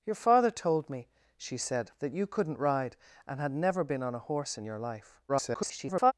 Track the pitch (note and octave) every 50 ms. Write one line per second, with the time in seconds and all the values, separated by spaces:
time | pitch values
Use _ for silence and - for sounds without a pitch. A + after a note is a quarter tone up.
0 | _ G#3+ G#3+ - - A#3 A#3 B3+ A#3+ A3+ - - - F3 D#3+ D#3+ D3 - C#3 B2
1 | A#2+ _ _ _ _ _ _ _ - - C3 A#2+ - - C3 B2 A2 - _ _
2 | D3 C#3+ A#2+ F3+ G3+ G3 - A3 F#3+ D#3 D3 A2+ C#3 C#3+ C#3 C3+ C3 A#2+ - _
3 | - - - - - - C3+ C3 D3 C#3+ C3+ D3 F3 F#3+ F3+ F#3 D#3+ C#3 C#3+ C3
4 | B2+ B2 A#2+ A#2+ - - D3+ D3 C#3+ - - - G#2 A2 G#2+ G#2+ A#2 A#2+ A2+ G#2
5 | - - - _ _ - C#3 C3+ - - A#2+ - - - - - - - F#3 F3+
6 | B3 B3+ -